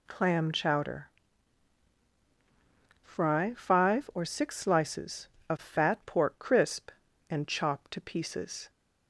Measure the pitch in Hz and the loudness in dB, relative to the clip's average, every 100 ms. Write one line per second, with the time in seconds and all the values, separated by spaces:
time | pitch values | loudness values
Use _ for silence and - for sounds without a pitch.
0 | _ - 185 170 160 160 165 147 147 143 | _ 0 2 2 0 0 2 2 0 -8
1 | - _ _ _ _ _ _ _ _ _ | -14 _ _ _ _ _ _ _ _ _
2 | _ _ _ _ _ _ _ _ _ _ | _ _ _ _ _ _ _ _ _ _
3 | - - 160 151 196 240 - 185 185 226 | -14 -2 2 2 0 -6 4 4 6 2
4 | - 180 170 - 285 - - 165 151 - | -2 -8 -6 -4 -6 -4 2 2 2 -6
5 | - - - _ - 160 - - 156 220 | -10 -12 -16 _ -6 -6 -4 0 2 0
6 | - 175 147 _ - 240 151 - - - | -2 0 0 _ 2 2 2 -2 -14 -20
7 | _ _ _ 151 147 - 156 139 _ - | _ _ _ -6 -4 -2 -2 -2 _ -14
8 | - 170 160 - - - - _ _ _ | -8 -8 -6 -8 -8 -12 -16 _ _ _